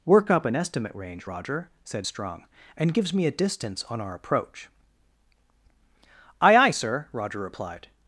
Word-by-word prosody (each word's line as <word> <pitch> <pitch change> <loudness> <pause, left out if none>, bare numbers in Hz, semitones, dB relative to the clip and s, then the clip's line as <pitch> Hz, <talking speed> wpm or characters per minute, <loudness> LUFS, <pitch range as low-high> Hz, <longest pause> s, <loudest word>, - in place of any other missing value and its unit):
"Work 205 +3 +7
up 170 -3 +4
an - - 0
estimate 150 -11 -4
range, 90 -2 -13
Roger," 135 - -7
said 105 -4 -7
Strong, - - -7 0.3
"and 160 +1 0
gives 195 -6 0
me 185 -4 +1
a 150 - +2
distance 160 - -3
on 115 -2 -7
our 95 -3 -9
approach." 90 - -4 1.7
"Aye, - - +10
aye, - - +9
sir," 145 +3 -3
Roger 105 -3 -6
replied. 95 -2 -10
135 Hz, 155 wpm, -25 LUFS, -, 1.7 s, Aye